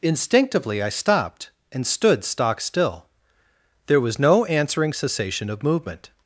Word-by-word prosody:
Instinctively 170 - +1
I 105 - -2
stopped 200 - -1 0.2
and 130 -2 -6
stood - - +3
stock - - -1
still. - - -2 0.8
There 145 -1 +4
was 115 -3 -3
no 175 +12 +5
answering 155 -2 -1
cessation 105 -7 -4
of 105 +3 -9
movement. 150 - -3
145 Hz, 135 wpm, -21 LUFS, 105-165 Hz, 0.8 s, no